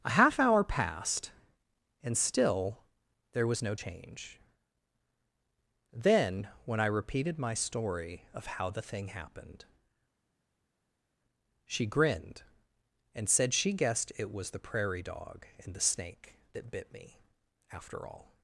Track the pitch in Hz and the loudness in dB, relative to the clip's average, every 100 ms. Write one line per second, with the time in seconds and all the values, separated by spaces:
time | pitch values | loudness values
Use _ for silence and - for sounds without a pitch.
0 | - 143 277 - 262 214 190 - 90 80 | 4 8 8 8 6 6 6 2 0 -2
1 | - - - - _ _ _ _ _ _ | -4 -4 -6 -18 _ _ _ _ _ _
2 | 123 117 - - 214 95 95 - _ _ | -2 2 2 4 4 4 0 -4 _ _
3 | _ _ _ 123 117 117 107 110 - 85 | _ _ _ 0 2 2 -2 -4 -6 -12
4 | - - - - _ _ _ _ _ _ | -14 -14 -14 -18 _ _ _ _ _ _
5 | _ _ _ _ _ _ _ _ _ 120 | _ _ _ _ _ _ _ _ _ 2
6 | 175 220 107 92 - - - 110 107 107 | 6 6 4 -2 -6 -12 -4 0 2 2
7 | - 135 156 160 120 110 - 120 110 87 | 0 -2 0 -2 -2 -2 -2 -2 -2 -2
8 | 82 87 - - - - 92 95 - 104 | -6 -10 -12 -12 -10 -4 -4 -4 -6 -8
9 | 98 95 78 - - - - _ _ _ | -8 -10 -12 -14 -16 -20 -20 _ _ _
10 | _ _ _ _ _ _ _ _ _ _ | _ _ _ _ _ _ _ _ _ _
11 | _ _ _ _ _ _ _ - 107 135 | _ _ _ _ _ _ _ -2 0 2
12 | 156 87 - - - _ _ _ _ _ | 2 2 -8 -18 -20 _ _ _ _ _
13 | _ - 107 - 127 - 190 196 127 117 | _ -6 0 2 4 2 0 0 0 0
14 | - - 107 101 90 - - 113 101 90 | -4 -6 -6 -6 -8 -10 -4 -2 0 -2
15 | 90 82 82 85 - - - 78 - - | -6 -10 -10 -14 -18 -14 -12 0 0 0
16 | 87 - - - _ - 113 98 - - | -8 -12 -20 -20 _ -12 -8 -10 -10 -18
17 | - - _ _ _ _ _ - - - | -20 -20 _ _ _ _ _ -16 -10 -10
18 | - - - _ | -10 -14 -20 _